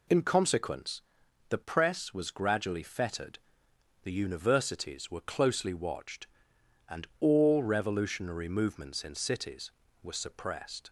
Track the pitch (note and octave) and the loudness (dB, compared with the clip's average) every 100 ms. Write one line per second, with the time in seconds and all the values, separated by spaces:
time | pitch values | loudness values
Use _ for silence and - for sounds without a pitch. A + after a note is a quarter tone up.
0 | _ F3 E3 F#3 F#3 A2+ - C2+ - - | _ 4 6 4 4 2 0 -8 -8 -12
1 | _ _ _ _ _ A2+ - - E3 F3+ | _ _ _ _ _ -6 0 2 2 0
2 | - F#2+ F2 - G2+ G#2+ G2 E2+ D#2 - | -8 -8 -8 -2 0 0 0 -6 -6 -4
3 | A#2 - C2+ - _ _ _ _ _ _ | -4 -4 -10 -14 _ _ _ _ _ _
4 | F#2+ F#2 G2 F2 G2 C3+ - F2+ - C2+ | -6 -2 -2 0 4 4 2 -6 -8 -10
5 | - F2 - - C3 A#2+ G2+ F2 E2+ C#2 | -10 -10 -8 2 2 2 -4 -4 -4 -6
6 | - - - _ _ _ _ _ - E2 | -10 -16 -16 _ _ _ _ _ -12 -10
7 | - _ D#3 D3+ D3+ D3+ A2+ G#2+ G#2+ G2+ | -10 _ 4 8 8 6 4 2 2 0
8 | G#2 - F#2 E2+ E2+ G2 G#2+ - C#2 - | 0 -4 -6 -6 -2 0 0 -2 -10 -8
9 | D2+ D2 - B2+ - C2+ - _ _ _ | -8 -6 -4 -4 -6 -10 -14 _ _ _
10 | F2 - - - F#2 D#2 - - - | -12 -10 -10 -8 -6 -6 -10 -14 -14